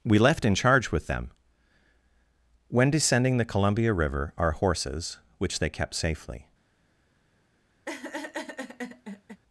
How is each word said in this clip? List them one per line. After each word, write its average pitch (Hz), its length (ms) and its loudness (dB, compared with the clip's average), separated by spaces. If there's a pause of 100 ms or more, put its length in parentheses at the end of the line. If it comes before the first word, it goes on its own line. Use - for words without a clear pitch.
We 107 160 6
left 135 260 4
in 202 100 4
charge 127 360 2
with - 180 -2
them 62 240 -6 (1400)
when 123 220 4
descending 127 460 2
the 117 80 2
Columbia 104 480 2
river, 71 440 0
our 82 140 2
horses, 80 680 -2 (220)
which - 200 -4
they 80 120 0
kept - 240 -6
safely. - 540 -6 (3000)